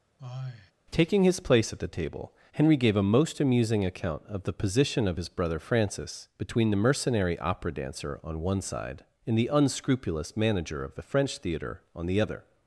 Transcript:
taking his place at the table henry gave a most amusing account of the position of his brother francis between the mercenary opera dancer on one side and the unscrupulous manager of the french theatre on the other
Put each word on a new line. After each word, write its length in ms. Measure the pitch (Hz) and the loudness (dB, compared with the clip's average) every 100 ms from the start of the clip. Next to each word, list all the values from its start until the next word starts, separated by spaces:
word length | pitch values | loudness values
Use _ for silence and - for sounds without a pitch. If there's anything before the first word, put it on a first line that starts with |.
| _ _ 127 131 131 113 98 _ _ | _ _ -14 -10 -10 -12 -20 _ _
taking 320 | - 165 208 | 0 2 6
his 160 | 185 180 | 4 2
place 340 | - 123 107 | 4 4 4
at 60 | - | -6
the 80 | 85 | -8
table 460 | - 76 - - _ _ | -4 -6 -6 -12 _ _
henry 240 | - 156 147 | 2 4 6
gave 200 | 120 104 | 6 4
a 60 | |
most 380 | 98 117 156 - | 4 4 2 0
amusing 440 | 143 123 110 110 | 2 4 2 2
account 380 | 92 - 95 73 - | 0 -2 -6 -6 -8
of 160 | 101 | -6
the 100 | 98 | -6
position 540 | - 101 107 143 - 101 | -4 0 2 0 2 0
of 120 | 85 | -2
his 120 | 85 | -6
brother 300 | - 85 82 | -4 -2 -2
francis 720 | - 120 101 - 71 - - - | 0 0 0 -4 -10 -14 -18 -12
between 340 | 104 117 113 | -4 0 2
the 60 | 98 | 2
mercenary 600 | 113 143 - 113 90 85 | 2 0 0 0 0 -2
opera 340 | 76 92 92 | -4 -4 -6
dancer 460 | 73 67 82 76 69 | -6 -8 -8 -10 -10
on 180 | 80 80 | -8 -6
one 200 | 85 98 | -2 -2
side 440 | - 57 58 69 _ _ - | -4 -8 -8 -12 _ _ -2
and 100 | 113 | 0
the 120 | 120 | 2
unscrupulous 880 | 147 139 - - 131 - 80 76 - | 2 2 0 -2 -2 0 -4 -4 -2
manager 460 | 110 98 80 73 | 0 0 -4 -6
of 120 | 67 | -8
the 80 | - | -10
french 360 | - 139 139 - | -2 -2 -2 -4
theatre 440 | 92 78 64 - _ | -4 -4 -6 -12 _
on 120 | - 85 | -8 -2
the 140 | 95 | 0
other 260 | 107 - _ _ | 0 -4 _ _